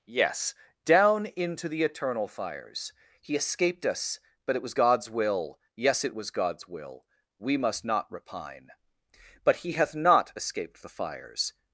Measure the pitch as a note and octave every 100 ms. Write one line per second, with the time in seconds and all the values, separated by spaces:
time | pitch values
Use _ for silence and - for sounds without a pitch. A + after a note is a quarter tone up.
0 | - A#2+ F2+ - - - - _ - E3+
1 | G#3 G#3+ G#3 - F3 E3 E3 D#3 D#3 D#3
2 | C3+ A#2 G2+ - F#2 C#2+ A1+ - - _
3 | _ _ - D3 - - F3 F3+ C3 F2+
4 | - - _ _ - B2+ A#2+ - A#2+ B2
5 | A2 A2+ G#2+ G2 D#2 - _ - C3 B2+
6 | C3+ A2 G2+ - F2+ E2+ - E2+ C#2 B1+
7 | _ _ _ _ A2+ C#3 A#2+ - A#2 G#2+
8 | - F2 - F#2 D2 C2+ C2 - _ _
9 | _ _ - _ - - F3 D#3 D3+ D3+
10 | E3 D3+ - - - - E2 _ - -
11 | E2+ C#2 B1 A#1 - _ _